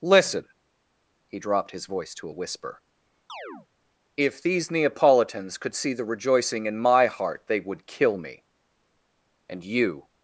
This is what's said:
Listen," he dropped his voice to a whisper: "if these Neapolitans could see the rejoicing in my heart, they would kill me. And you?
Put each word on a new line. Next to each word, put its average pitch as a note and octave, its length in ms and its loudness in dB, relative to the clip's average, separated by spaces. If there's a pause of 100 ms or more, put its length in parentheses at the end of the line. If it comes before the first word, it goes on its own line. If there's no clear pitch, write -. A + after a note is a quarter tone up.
Listen," F3+ 440 4 (840)
he G#2 80 -10
dropped G2 340 -2
his F2+ 140 -10
voice F#2 300 -6
to E2+ 140 -12
a D#2 40 -10
whisper: - 500 -10 (1300)
"if C#3+ 280 -2
these F3 280 -2
Neapolitans C3 880 2
could - 160 -6
see - 180 -4
the A#2+ 140 -6
rejoicing A2+ 600 0
in G#2+ 120 -4
my B2 300 4
heart, F2 400 -6
they G#2+ 120 0
would F#2 260 -10
kill A2+ 300 2
me. D2+ 300 -14 (1040)
And F2 160 -12
you? G2+ 420 -2 (160)